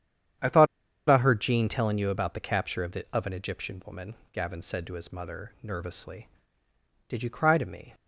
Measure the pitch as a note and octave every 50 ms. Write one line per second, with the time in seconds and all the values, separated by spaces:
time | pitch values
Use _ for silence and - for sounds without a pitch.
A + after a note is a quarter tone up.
0 | _ _ _ _ _ _ _ _ - B2+ - E3 D3+ - _ _ _ _ _ _
1 | _ - C#3 B2+ B2 C3+ B2 G#2 - - B2 A#2 A2+ A2 - - A2+ G#2+ G#2 G#2
2 | G2+ G2 G2 G#2 F#2+ F2 - - - - A2 G2 F#2 - - F#2 F2 E2+ F2+ G2
3 | - _ - A#2 G2+ G2 F#2 F2+ - - F2+ - - - G2 G2 - - F2+ F2+
4 | F#2 G2 A#2+ - - _ _ G2+ F2 F2 F2+ E2+ E2+ - - F#2 E2+ - F2+ E2+
5 | E2 - - F2 F2 E2+ E2+ E2 G2 A#2 - - - G#2 G2 F2 F2+ F2 - -
6 | - - F#2 G2 - _ _ _ _ _ _ _ _ _ _ _ _ _ _ _
7 | _ _ - A2+ A#2+ A#2 - - - D#3 D#3+ D#3+ A#2+ F#2 F2+ E2+ - - - _
8 | _